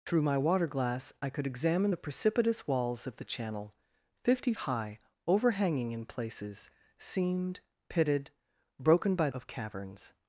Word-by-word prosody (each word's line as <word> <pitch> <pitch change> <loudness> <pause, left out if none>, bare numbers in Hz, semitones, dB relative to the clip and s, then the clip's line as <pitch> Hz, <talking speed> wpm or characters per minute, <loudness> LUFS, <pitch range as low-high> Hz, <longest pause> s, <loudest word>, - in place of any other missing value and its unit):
Through 165 -3 +3
my 140 -2 +3
water 170 +5 +3
glass 130 -3 -2
I 140 - -2
could 140 +1 -3
examine 165 +10 +2
the 190 - +2
precipitous 220 - +1
walls 120 -2 0
of 125 -2 -7
the - - -9
channel, 105 -3 -5 0.5
fifty 250 -1 +3
high, 110 - -3 0.3
overhanging 190 - +3
in 115 -1 -6
places, 110 -4 -7 0.3
seamed, 180 0 0 0.3
pitted, 145 -4 +2 0.5
broken 175 +8 +5
by 160 -5 +3
of 125 0 -9
caverns. 100 -4 -8
140 Hz, 140 wpm, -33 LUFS, 120-180 Hz, 0.5 s, broken